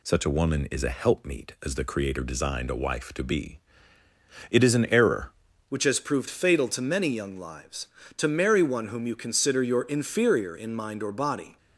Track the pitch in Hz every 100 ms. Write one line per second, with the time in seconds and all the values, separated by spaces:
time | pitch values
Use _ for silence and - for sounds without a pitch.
0 | - 95 78 71 82 76 67 65 65 64
1 | - - 67 57 - - - 69 69 78
2 | 67 67 64 64 71 62 62 62 67 62
3 | - - 64 85 - - _ _ _ _
4 | _ _ _ - - 117 123 120 110 117
5 | 107 53 - _ _ _ _ 135 143 123
6 | - 143 120 - 180 165 120 - 127 185
7 | 170 113 98 95 85 78 - - - -
8 | - - 151 156 196 208 156 123 107 117
9 | 120 113 120 - 147 131 123 123 - 147
10 | 135 - 240 143 92 82 113 113 107 107
11 | 104 104 143 113 80 - _